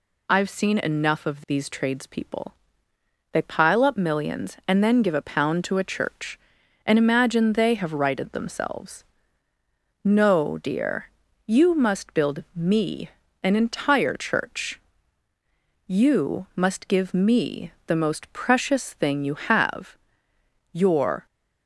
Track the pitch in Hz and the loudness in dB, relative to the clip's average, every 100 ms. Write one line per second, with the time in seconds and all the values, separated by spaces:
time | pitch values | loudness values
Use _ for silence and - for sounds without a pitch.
0 | _ _ - 190 196 - 208 208 156 151 | _ _ 0 0 0 -2 -2 0 -2 0
1 | 156 156 160 143 147 143 139 - 135 135 | 0 0 -4 -8 -4 -4 -4 -6 -6 -6
2 | - - - - - _ _ _ _ _ | -10 -12 -10 -10 -12 _ _ _ _ _
3 | _ _ _ 160 - - 160 208 277 226 | _ _ _ -4 -2 2 4 4 2 0
4 | 170 151 151 - - - - 190 214 247 | -2 -2 -4 -6 -10 -8 0 2 4 4
5 | 190 156 - - 147 170 - 190 190 - | 2 -2 -2 0 0 0 -2 -4 -4 -6
6 | - _ - - _ _ _ _ - 220 | -6 _ -14 -14 _ _ _ _ 2 4
7 | 226 233 247 233 220 214 226 233 170 151 | 4 4 2 2 2 2 2 0 -2 0
8 | 139 135 - - - - - - - - | 0 0 -6 -8 -8 -6 -8 -8 -14 -20
9 | _ _ _ _ _ _ _ _ _ _ | _ _ _ _ _ _ _ _ _ _
10 | 196 208 208 175 151 160 139 - 50 50 | 2 4 6 4 2 -4 -6 -4 -4 -6
11 | - _ _ _ - 226 349 330 226 196 | -10 _ _ _ 0 4 4 4 2 0
12 | - - 147 143 - 175 170 214 165 - | -4 -2 -2 -4 -12 -4 0 2 0 -6
13 | - _ _ _ 190 208 233 - - 277 | -12 _ _ _ 0 2 0 -2 0 2
14 | 147 - - - - - - - _ _ | 2 -2 -2 -4 -4 -10 -10 -12 _ _
15 | _ _ _ _ _ _ _ _ - 185 | _ _ _ _ _ _ _ _ -4 2
16 | 269 233 139 - 185 - 185 - - 190 | 4 2 0 -4 -8 -2 -2 -2 -2 -2
17 | 190 180 202 240 143 50 170 _ - 165 | 0 0 2 2 0 -8 -14 _ -4 -2
18 | 156 156 - - - 247 - 269 - - | 0 -4 -10 -8 2 2 2 -2 -4 -4
19 | 147 143 143 151 - 208 117 - - - | -2 -2 -4 -6 0 2 2 -4 -16 -20
20 | _ _ _ _ _ _ _ 170 190 156 | _ _ _ _ _ _ _ 0 2 4
21 | 107 71 _ _ _ _ | 0 -4 _ _ _ _